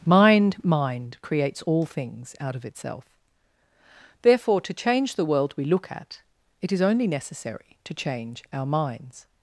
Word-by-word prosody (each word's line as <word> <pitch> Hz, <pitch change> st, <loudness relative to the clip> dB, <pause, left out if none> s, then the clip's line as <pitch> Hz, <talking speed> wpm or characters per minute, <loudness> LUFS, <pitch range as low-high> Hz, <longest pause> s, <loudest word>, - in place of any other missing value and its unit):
Mind 200 Hz, +3 st, +7 dB
mind 130 Hz, -8 st, -1 dB
creates 145 Hz, -3 st, -2 dB
all 165 Hz, -1 st, +1 dB
things 125 Hz, -4 st, -10 dB
out 135 Hz, -3 st, -6 dB
of 125 Hz, -, -10 dB
itself; -, -, -11 dB, 1.2 s
therefore, 235 Hz, -5 st, +5 dB
to 190 Hz, -, -8 dB
change 245 Hz, +5 st, 0 dB
the -, -, +1 dB
world 145 Hz, -2 st, 0 dB
we 140 Hz, -, -4 dB
look 185 Hz, +4 st, 0 dB
at, -, -, -13 dB, 0.4 s
it 185 Hz, -, -5 dB
is 190 Hz, -2 st, 0 dB
only 215 Hz, +4 st, +3 dB
necessary 140 Hz, -6 st, -8 dB
to -, -, -11 dB
change 120 Hz, -3 st, -7 dB
our 135 Hz, -1 st, -5 dB
minds." 135 Hz, -4 st, -5 dB
155 Hz, 155 wpm, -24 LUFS, 135-195 Hz, 1.2 s, Mind